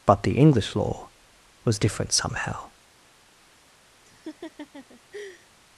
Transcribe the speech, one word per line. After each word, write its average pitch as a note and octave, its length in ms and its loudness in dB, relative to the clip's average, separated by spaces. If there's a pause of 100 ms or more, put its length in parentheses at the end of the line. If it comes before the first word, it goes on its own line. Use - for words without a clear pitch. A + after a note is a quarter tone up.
But - 180 4
the F#2 140 0
English C3+ 380 6
law - 360 -4 (520)
was A2+ 160 -2
different - 340 -2
somehow. - 580 -4 (3000)